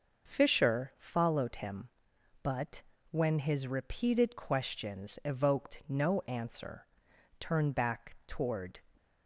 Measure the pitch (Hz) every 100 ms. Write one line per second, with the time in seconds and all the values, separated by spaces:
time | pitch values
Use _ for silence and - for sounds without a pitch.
0 | _ _ - - 285 - 127 113 131 _
1 | - 175 170 156 120 - 104 98 123 _
2 | _ _ _ - 143 131 151 - - _
3 | _ 160 160 156 139 147 131 131 - -
4 | 240 233 240 - - - - - 104 95
5 | 101 - 147 131 143 139 - - - 139
6 | 147 196 - 123 117 - - - - _
7 | _ - _ - - 160 147 131 120 117
8 | - - - - 123 107 92 - - _
9 | _ _